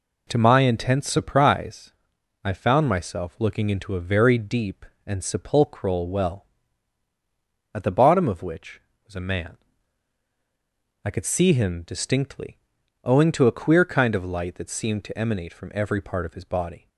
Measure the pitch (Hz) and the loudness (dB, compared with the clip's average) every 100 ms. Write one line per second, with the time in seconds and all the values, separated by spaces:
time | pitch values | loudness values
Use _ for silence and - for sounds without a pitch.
0 | _ _ _ 117 113 131 131 113 - 135 | _ _ _ 2 6 6 4 0 0 -2
1 | - - - 139 143 98 - - - _ | 0 -4 0 4 4 2 -4 -16 -20 _
2 | _ _ _ _ 98 95 120 143 147 90 | _ _ _ _ -6 -2 2 2 2 -2
3 | - 95 85 _ 110 - 107 98 - 92 | -4 -8 -10 _ -4 -2 -2 -4 -4 -8
4 | 87 101 123 123 101 123 101 - - _ | 0 4 4 4 0 -4 -4 -10 -20 _
5 | - 95 - 107 - 143 147 - 98 90 | -8 -8 -6 -8 0 2 2 -2 -4 -2
6 | 87 98 90 85 _ _ _ _ _ _ | -2 -2 -4 -6 _ _ _ _ _ _
7 | _ _ _ _ _ _ _ 107 104 95 | _ _ _ _ _ _ _ -6 -4 4
8 | 131 185 156 87 90 80 - - _ _ | 4 4 0 -4 -8 -10 -16 -20 _ _
9 | _ 95 90 92 85 - _ _ _ _ | _ -10 -4 -4 -6 -16 _ _ _ _
10 | _ _ _ _ _ _ _ _ _ _ | _ _ _ _ _ _ _ _ _ _
11 | 107 - - - 185 127 98 85 85 92 | -8 -6 -6 0 2 4 0 -4 -10 -10
12 | - 131 139 - - - _ _ _ _ | -4 -2 -4 -10 -14 -16 _ _ _ _
13 | 123 135 160 - 123 - - 165 175 147 | 0 4 4 4 2 2 2 2 4 0
14 | 120 104 90 87 90 - 87 - 113 104 | 0 0 -4 -6 -8 -10 -12 -8 -6 -6
15 | - - 113 104 85 - 92 104 104 104 | -8 -6 -4 -4 -8 -14 -10 -6 -2 -4
16 | - 95 85 - 87 90 85 85 _ | -4 -6 -6 -10 -6 -4 -4 -12 _